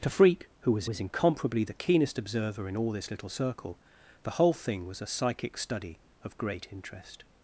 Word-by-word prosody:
To - - 0
Freke, 185 -2 +6
who 125 - +3
was 105 -3 0
was 115 -2 -4
incomparably 115 - +2
the - - -10
keenest 155 -7 +3
observer 110 -3 -3
in 95 - -6
all 115 0 0
this 105 0 -6
little 100 -2 -9
circle, 115 -7 -5 0.4
the - - -5
whole 170 0 +6
thing 100 - -5
was 95 +1 -10
a 105 - -7
psychic 125 +3 -2
study 80 -2 -6 0.2
of - - -12
great - - -5
interest. 95 -2 -14
110 Hz, 195 wpm, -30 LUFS, 100-130 Hz, 0.4 s, Freke